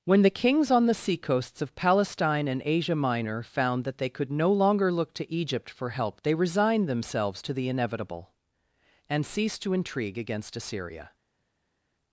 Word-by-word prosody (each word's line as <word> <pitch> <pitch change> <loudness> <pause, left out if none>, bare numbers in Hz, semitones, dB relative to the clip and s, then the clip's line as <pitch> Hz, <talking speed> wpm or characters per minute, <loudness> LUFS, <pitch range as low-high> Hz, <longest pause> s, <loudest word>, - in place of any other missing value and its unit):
When 195 +3 +6
the 195 - +8
kings 265 +7 +3
on 240 -2 +7
the 230 - +4
seacoasts 155 -10 -2
of 145 -4 -5
Palestine 180 -5 +2
and 130 0 -3
Asia 165 +2 +1
Minor 115 -5 -1
found 125 0 -1
that 135 0 -7
they 130 -1 -1
could 140 +2 -5
no 160 +6 +3
longer 200 -1 +4
look 170 -2 -2
to - - -8
Egypt 165 -7 -3
for 125 - -7
help, 110 -5 -5
they 150 - +2
resigned 205 +5 +2
themselves 110 -5 -3
to 145 - -5
the 130 -1 -3
inevitable, 110 -8 -4 0.8
and 150 0 0
ceased 210 0 -2
to 190 -2 -1
intrigue 130 - -3
against 110 -1 -6
Assyria. 95 -8 -9
145 Hz, 170 wpm, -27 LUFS, 120-185 Hz, 0.8 s, the